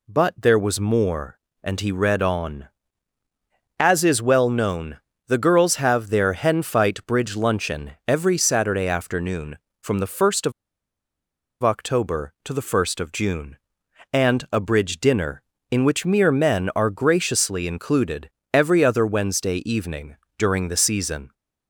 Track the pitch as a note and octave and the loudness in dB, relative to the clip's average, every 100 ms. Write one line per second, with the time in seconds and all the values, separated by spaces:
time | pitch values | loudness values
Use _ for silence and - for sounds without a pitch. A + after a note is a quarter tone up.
0 | - A2+ F3 - A#2+ A2 G2+ G2 G#2 A#2 | -2 0 0 2 4 4 2 -2 0 2
1 | G2 D#2+ C2 - _ _ - F#2+ G#2 F#2 | 0 -2 -8 -16 _ _ -8 -4 -4 0
2 | G2+ G2+ F#2 F2 E2 C#2+ C#2 _ _ _ | 0 2 0 0 -4 -10 -16 _ _ _
3 | _ _ _ _ _ _ _ - D#3+ F3+ | _ _ _ _ _ _ _ 0 2 4
4 | E3+ B2 A#2 C3 B2 A#2+ G#2+ E2+ D#2+ C#2+ | 4 2 4 4 4 2 0 -2 -6 -12
5 | _ _ _ B2 D3 F3 F3 - C3+ A#2+ | _ _ _ 0 4 4 2 2 2 0
6 | G#2+ G#2+ G2 F#2 D#3+ D#3+ D#3 A#2 G#2 G2+ | 2 2 2 2 0 0 0 2 2 -2
7 | - A#2+ A2 G#2 A2+ A2 - D2+ D2 - | -2 -2 0 -2 0 0 -4 -8 -10 -10
8 | - D3+ F#3 F3+ - A#2+ G#2 G2 F#2 F2 | -2 0 0 0 0 0 0 0 0 -2
9 | - F2 F2 F2+ D2+ D2 _ _ - G2+ | -4 -6 -4 -6 -8 -14 _ _ -4 -2
10 | F#2+ - G3 - C#3+ - _ _ _ _ | -2 0 0 0 -6 -8 _ _ _ _
11 | _ _ _ _ _ _ A#2+ G#2 - B2+ | _ _ _ _ _ _ -2 -2 -2 -2
12 | F#2+ D#2+ C#2+ _ - C3+ - G#2+ F2 - | -2 -4 -6 _ -8 -8 -2 -2 0 -4
13 | E2 - G#2 E2+ C#2+ C#2+ _ _ _ _ | -8 -4 -4 -4 -8 -18 _ _ _ _
14 | - C3+ B2+ B2 - A2+ G2 A2 F#2 E2+ | -4 0 2 0 -2 -4 2 0 0 0
15 | C3+ A#2+ D#2 C#2 _ _ _ B2 C3+ D3 | 2 2 -2 -8 _ _ _ 0 2 0
16 | F3 G3+ F#3 C3+ D#3 G2+ F#2 - G#2+ G2 | 0 2 2 2 2 0 -2 0 -2 0
17 | C3+ E3+ - A2+ - F#2+ F2 E2+ - C#3+ | 0 2 0 -2 -2 -2 -4 -6 0 0
18 | G2 D2 - _ _ C#3 D3+ F3 C3+ A#2 | 0 -4 -10 _ _ 0 4 4 4 2
19 | A2 G#2 G2+ F#2 F#2+ F2+ - A2+ F2+ D2+ | 0 0 -2 -2 -2 -4 -2 -4 -4 -10
20 | D2 D2 _ - G#2+ F#2+ F2+ E2+ - G#2 | -12 -20 _ -2 0 0 -2 -2 0 -2
21 | F2+ D2 C2+ _ _ _ | -4 -8 -10 _ _ _